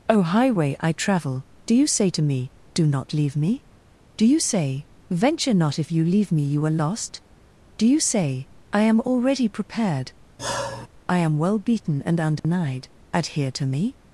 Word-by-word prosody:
O 215 -3 +6
highway 175 - +2
I 160 0 +1
travel, 150 -8 -2 0.2
do 230 - +2
you 275 +5 +6
say 215 -10 +3
to 160 - -1
me 135 -3 -1 0.2
Do 170 - +2
not 140 0 -1
leave 150 -2 -1
me? 195 - -1 0.5
Do 220 - +3
you 295 +7 +6
say 145 - 0 0.2
Venture 255 - +2
not 160 -4 +2
if 155 +1 -4
you 165 -1 +2
leave 190 +2 +2
me 155 -3 +2
you 145 +1 -1
are 155 +1 0
lost? 180 +10 -3 0.6
Do 220 - +2
you 285 +6 +5
say 145 - +1 0.2
I 205 0 +3
am 225 +1 +5
already 255 0 +1
prepared, 195 - -4 1.0
I 180 - +2
am 160 -3 +2
well 185 +8 +1
beaten 195 - -1
and 170 0 0
undenied, 155 -3 -2 0.2
adhere 145 -5 -2
to 140 - -4
me? 170 - -2
170 Hz, 175 wpm, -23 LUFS, 150-220 Hz, 1.0 s, O